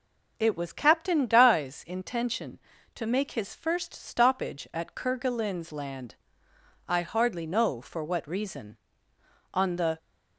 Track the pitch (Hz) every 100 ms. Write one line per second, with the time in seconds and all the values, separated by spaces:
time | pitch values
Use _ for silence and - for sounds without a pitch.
0 | _ _ _ _ 220 180 170 - 294 330
1 | - 330 240 233 254 175 135 - - 185
2 | - 240 240 - 143 - _ - _ -
3 | 226 254 277 - 196 - 320 349 - -
4 | - - 240 - 139 139 - 165 170 -
5 | 254 254 254 240 214 180 165 151 139 135
6 | 120 - _ _ _ _ _ _ - 175
7 | 165 220 240 175 160 196 220 123 - 170
8 | 151 175 143 185 208 143 104 107 _ _
9 | _ _ _ _ _ 190 190 175 165 160
10 | _ _ _